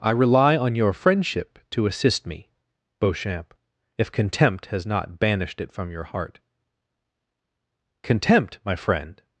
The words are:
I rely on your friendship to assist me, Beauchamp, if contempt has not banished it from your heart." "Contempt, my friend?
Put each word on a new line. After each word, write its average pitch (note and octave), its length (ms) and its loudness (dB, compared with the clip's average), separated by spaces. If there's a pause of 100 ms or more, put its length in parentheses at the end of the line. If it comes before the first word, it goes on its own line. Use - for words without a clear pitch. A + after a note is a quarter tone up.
I A2 60 2
rely B2+ 480 4
on B2 160 0
your A2 200 2
friendship - 640 -2 (100)
to A2+ 160 -2
assist G#2 400 0
me, E2 240 -12 (500)
Beauchamp, F#2 540 -4 (460)
if A2 120 -2
contempt G#2+ 560 0
has F#2+ 160 -6
not F#2 360 -6
banished G#2 420 -2
it - 100 -8
from F2 200 -8
your E2 140 -10
heart." - 340 -8 (1600)
"Contempt, A#2 640 2
my G2 100 -2
friend? D#2+ 460 -4 (180)